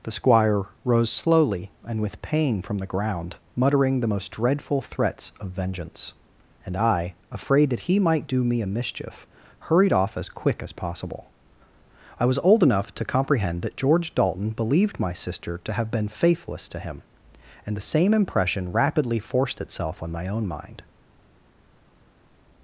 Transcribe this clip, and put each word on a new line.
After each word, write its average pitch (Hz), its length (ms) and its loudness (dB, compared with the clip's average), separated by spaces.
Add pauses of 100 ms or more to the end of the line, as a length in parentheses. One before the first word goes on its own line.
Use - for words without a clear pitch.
"The 113 80 -6
Squire 107 540 4 (180)
rose 117 280 2
slowly 123 600 0 (100)
and 113 180 -4
with 107 220 -4
pain 139 400 0
from 101 160 -4
the 92 100 -8
ground, 92 460 -4 (200)
muttering 135 440 2
the 120 80 0
most 101 240 -2
dreadful 135 500 0
threats - 580 -2
of 95 120 -8
vengeance; 92 640 -6 (500)
and 90 100 -6
I, 92 420 0 (120)
afraid 143 400 2
that 123 120 -2
he 190 180 0
might 160 260 0
do 127 180 0
me 120 180 0
a 98 60 -2
mischief, - 600 -6 (420)
hurried 180 240 4
off 98 240 2
as 90 100 -4
quick - 360 -2
as - 80 -8
possible. - 600 -8 (840)
I 120 60 2
was 127 140 2
old 202 240 6
enough 104 320 2
to 110 100 -4
comprehend 98 560 0
that - 160 -6
George 165 380 2
Dalton 98 340 2
believed 131 500 0
my 90 140 0
sister 87 460 -6
to - 140 -6
have 113 180 -2
been 110 160 0
faithless 165 640 0
to - 100 -8
him; 73 240 -10 (600)
and 107 140 -4
the 98 40 -4
same 175 300 2
impression 98 600 0
rapidly 120 480 0
forced - 420 -2
itself - 400 -4
on 82 100 -6
my 85 160 -4
own 104 200 -4
mind. - 340 -10 (1800)